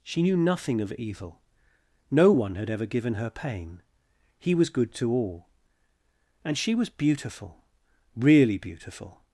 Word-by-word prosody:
She 165 Hz, -, -3 dB
knew 185 Hz, +2 st, +2 dB
nothing 170 Hz, -9 st, 0 dB
of 100 Hz, -, -7 dB
evil, 100 Hz, -7 st, -11 dB, 0.7 s
no 170 Hz, +8 st, +7 dB
one 100 Hz, -, +1 dB
had 110 Hz, +3 st, -7 dB
ever 110 Hz, +1 st, -4 dB
given 120 Hz, +1 st, -3 dB
her 115 Hz, +2 st, -6 dB
pain, 90 Hz, -, -10 dB, 0.6 s
he 180 Hz, -, 0 dB
was 170 Hz, -1 st, +3 dB
good 120 Hz, -3 st, -2 dB
to 120 Hz, -2 st, -2 dB
all. 95 Hz, -9 st, -3 dB, 1.0 s
And 150 Hz, -3 st, -3 dB
she 225 Hz, +10 st, 0 dB
was 235 Hz, -3 st, -1 dB
beautiful, 150 Hz, -1 st, -3 dB, 0.6 s
really 130 Hz, -5 st, +6 dB
beautiful. 85 Hz, -3 st, -15 dB
120 Hz, 150 wpm, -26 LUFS, 105-155 Hz, 1.0 s, no